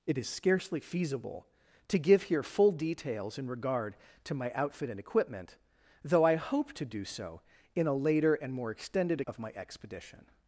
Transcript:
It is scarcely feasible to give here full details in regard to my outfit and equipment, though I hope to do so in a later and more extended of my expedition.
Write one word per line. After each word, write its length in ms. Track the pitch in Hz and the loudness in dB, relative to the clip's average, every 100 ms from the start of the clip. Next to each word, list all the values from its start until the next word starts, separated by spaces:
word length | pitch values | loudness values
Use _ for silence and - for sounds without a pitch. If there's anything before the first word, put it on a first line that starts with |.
| - | -2
It 100 | 131 | -4
is 100 | 113 | -4
scarcely 520 | - 185 185 - 160 | 0 2 2 0 -8
feasible 680 | - 175 165 135 107 80 _ _ _ _ - | -4 -4 -2 -4 -6 -12 _ _ _ _ -2
to 120 | 190 | 0
give 240 | 147 196 | 6 6
here 200 | - 160 | 6 -2
full 280 | - - 202 | 0 4 4
details 680 | 160 160 165 151 110 101 143 | 4 -4 -4 -6 -4 -6 -6
in 100 | 127 | -8
regard 480 | 123 127 127 107 - - - | -4 -2 -2 -4 -10 -20 -20
to 100 | - | -8
my 180 | 143 123 | -6 -4
outfit 360 | 131 143 - 131 | -2 -2 -2 -8
and 100 | 98 | -6
equipment, 580 | - 226 185 104 90 - _ _ _ _ | 0 0 0 -6 -12 -20 _ _ _ _
though 200 | 143 170 | 2 6
I 120 | 160 | 6
hope 380 | 160 - 277 285 | 4 0 -2 -2
to 120 | - | -6
do 200 | 131 110 | -8 -6
so 360 | 95 - 90 82 _ _ _ | -8 -8 -10 -12 _ _ _
in 120 | - 160 | -2 0
a 60 | |
later 400 | 139 147 156 156 | 2 2 4 4
and 200 | 147 131 | 2 -2
more 180 | 127 117 | -6 -6
extended 500 | 107 - 190 175 156 139 | -8 -4 -2 0 0 -2
of 120 | 127 | -6
my 140 | 110 | -10
expedition. 760 | 101 92 - 107 95 - - - _ | -10 -12 -14 -12 -14 -14 -20 -20 _